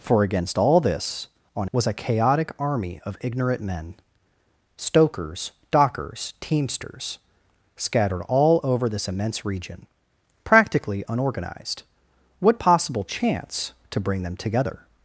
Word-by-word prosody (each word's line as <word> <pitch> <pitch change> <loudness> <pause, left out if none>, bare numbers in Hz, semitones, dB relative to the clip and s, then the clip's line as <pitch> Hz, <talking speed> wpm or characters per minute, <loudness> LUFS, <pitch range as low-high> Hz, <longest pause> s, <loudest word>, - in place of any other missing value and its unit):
For 115 -4 +4
against 95 -3 -2
all - - +6
this, - - -2 0.3
on 105 - -3
was 120 -1 +1
a 110 - +1
chaotic 130 +8 +1
army 120 -11 -3
of 100 -1 -8
ignorant 125 0 -2
men, 90 -4 -7 0.8
stokers, 90 - +2 0.2
dockers, - - +2
teamsters, 145 -5 -3 0.6
scattered 95 -4 0
all 150 +6 +5
over 125 -2 +1
this 105 -1 -4
immense 105 +4 -4
region, 95 -3 -7 0.6
practically 150 - +5
unorganized. 115 -8 -4 0.6
What 225 +5 +5
possible 170 - +3
chance - - -3 0.2
to - - -2
bring 95 -1 -2
them 90 0 -6
together? 115 +5 -2
110 Hz, 120 wpm, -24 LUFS, 95-135 Hz, 0.8 s, all